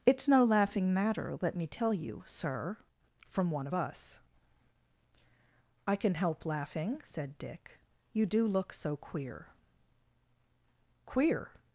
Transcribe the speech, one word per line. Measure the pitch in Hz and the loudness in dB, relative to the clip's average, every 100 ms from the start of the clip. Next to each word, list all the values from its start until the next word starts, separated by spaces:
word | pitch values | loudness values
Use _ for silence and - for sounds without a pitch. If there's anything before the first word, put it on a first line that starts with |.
It's | - 269 - | 6 4 6
no | 269 | 6
laughing | 247 214 202 202 185 | 8 6 4 2 2
matter, | 185 208 214 - 143 | 2 0 -2 -4 -2
let | 175 | -2
me | 180 160 | -2 -6
tell | - 226 | -2 -2
you, | 196 117 107 | 0 -4 -10
sir, | - - 151 131 143 214 _ _ _ _ - | -10 -6 -4 -2 -6 -8 _ _ _ _ -6
from | - 180 | -2 0
one | 151 135 | -2 -2
of | |
us!" | 180 143 - - - _ _ _ _ _ _ _ _ _ _ _ _ _ _ _ _ - | -2 -4 -6 -16 -18 _ _ _ _ _ _ _ _ _ _ _ _ _ _ _ _ -2
"I | 202 | 0
can | 202 | 2
help | 160 175 156 | 2 0 -2
laughing," | 160 151 143 160 175 302 | -4 -4 -4 -4 -4 -6
said | - - 143 143 | -8 -8 -8 -8
Dick; | 127 - - - _ _ _ | -12 -12 -18 -20 _ _ _
"you | 214 208 | -2 2
do | 220 226 | 2 2
look | 190 185 | 0 -2
so | - 151 147 | -6 -6 -6
queer!" | - 147 131 - - _ _ _ _ _ _ _ _ _ _ _ _ _ _ _ - | -6 -8 -8 -12 -16 _ _ _ _ _ _ _ _ _ _ _ _ _ _ _ -4
"Queer! | 254 311 135 - - _ | 2 2 2 -4 -18 _